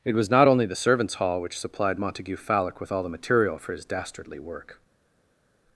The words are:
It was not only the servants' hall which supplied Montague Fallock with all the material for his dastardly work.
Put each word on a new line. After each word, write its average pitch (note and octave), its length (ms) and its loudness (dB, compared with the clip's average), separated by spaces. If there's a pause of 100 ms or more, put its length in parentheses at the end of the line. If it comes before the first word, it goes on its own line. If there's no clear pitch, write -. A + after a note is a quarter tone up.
It A#2 120 -2
was A2 160 0
not C#3 180 8
only B2+ 180 6
the G#2+ 120 -6
servants' A#2+ 380 2
hall F2+ 260 -2
which F2 180 -10
supplied F#2+ 400 -4
Montague F#2+ 380 -6
Fallock F#2+ 420 -2
with F#2+ 100 -10
all F#2+ 140 -2
the F2+ 60 -6
material F2+ 480 0
for - 160 -10
his D2+ 100 -10
dastardly - 560 -10
work. D#2 400 -14 (960)